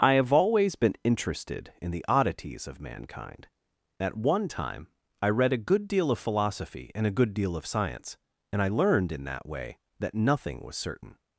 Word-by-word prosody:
"I 135 - +9
have 135 0 +4
always 200 +4 +6
been 115 -4 +3
interested 120 -2 -2
in 85 - -5
the 85 -1 -6
oddities - - +1
of - - -13
mankind. - - -12 0.5
At 95 +2 -3
one 170 - +2
time - - -7 0.3
I 100 - +3
read 130 +5 +4
a 130 - +3
good 200 - +1
deal 185 -8 +2
of 120 - +2
philosophy 105 - -3
and 110 0 0
a 105 - +2
good 110 0 +2
deal 100 -4 -1
of 80 - -6
science, - - -3 0.3
and 100 - 0
I 95 - +2
learned 105 - +3
in 70 -3 -7
that 65 -1 -7
way - - -8 0.2
that - - -4
nothing 125 +6 0
was - - -9
certain. - - -7
110 Hz, 190 wpm, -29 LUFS, 95-145 Hz, 0.5 s, I